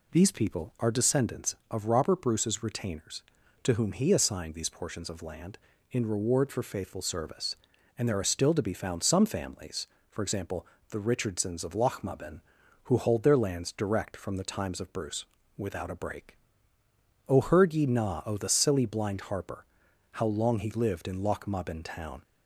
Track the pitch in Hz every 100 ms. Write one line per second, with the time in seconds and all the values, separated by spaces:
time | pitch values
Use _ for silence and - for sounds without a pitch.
0 | _ 160 196 - 104 87 80 - 117 117
1 | - 147 107 - - - _ 113 107 117
2 | 139 185 131 110 117 - 110 - 101 76
3 | - - _ _ _ _ - 113 107 -
4 | 143 180 - 95 82 80 80 - 82 -
5 | 85 82 82 73 85 - _ _ _ 127
6 | 110 104 107 127 139 - - 104 90 95
7 | - 90 78 - - - _ _ _ -
8 | 120 101 92 - 139 165 101 90 95 85
9 | - 175 214 87 69 - 76 - - _
10 | _ - 98 104 87 90 - _ _ 107
11 | 104 123 110 90 92 85 87 98 127 -
12 | 95 - 76 80 _ _ _ _ - 117
13 | 120 117 147 143 101 87 85 - 101 107
14 | - - - 95 95 - 98 87 95 95
15 | 73 - - _ _ - 98 - 80 87
16 | 78 71 - _ _ _ _ _ _ _
17 | _ _ - 135 - 175 190 156 143 120
18 | 107 80 113 104 98 - - 139 117 110
19 | 104 98 - 95 - - _ _ _ _
20 | _ - 110 104 117 113 110 107 117 85
21 | - 92 104 101 - 98 87 80 82 -
22 | 78 64 _ _